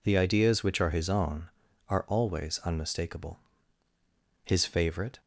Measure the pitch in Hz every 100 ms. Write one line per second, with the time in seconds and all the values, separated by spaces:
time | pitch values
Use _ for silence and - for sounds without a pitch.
0 | - 98 92 107 113 110 101 - 87 80
1 | 85 101 76 76 82 _ _ _ _ 98
2 | - 104 113 80 78 - 87 80 76 -
3 | 85 - 82 - _ _ _ _ _ _
4 | _ _ _ _ - 92 - 87 82 82
5 | 110 -